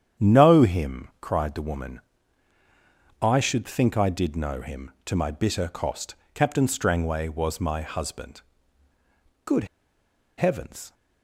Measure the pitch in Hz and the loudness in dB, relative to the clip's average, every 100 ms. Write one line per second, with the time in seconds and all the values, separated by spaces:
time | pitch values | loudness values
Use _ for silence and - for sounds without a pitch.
0 | _ _ 101 123 156 165 113 90 71 65 | _ _ 6 8 10 8 6 4 -4 -8
1 | - _ - 90 76 73 73 69 65 62 | -16 _ -4 -2 -2 -6 -8 -8 -10 -14
2 | _ _ _ _ _ _ _ _ _ _ | _ _ _ _ _ _ _ _ _ _
3 | _ _ 110 135 131 123 - - 123 110 | _ _ 2 2 0 -2 -4 0 2 2
4 | 98 87 87 78 73 67 76 67 65 _ | 0 0 -4 -2 -6 -6 -10 -12 -14 _
5 | - 92 73 73 107 - 85 - 76 - | -6 -2 -2 -2 -2 -2 -6 -4 -8 -8
6 | - - _ - 147 - 131 - 98 85 | -14 -16 _ -2 -2 0 -2 0 0 0
7 | 80 80 80 76 80 - 82 78 78 - | -2 -4 -6 -4 -4 -2 -4 -4 -6 -8
8 | 71 - 65 - _ _ _ _ _ _ | -8 -10 -16 -20 _ _ _ _ _ _
9 | _ _ _ _ - 233 101 _ _ _ | _ _ _ _ -2 -2 -2 _ _ _
10 | _ _ _ - 180 113 - - - _ | _ _ _ -2 -2 -2 -12 -16 -20 _
11 | _ _ | _ _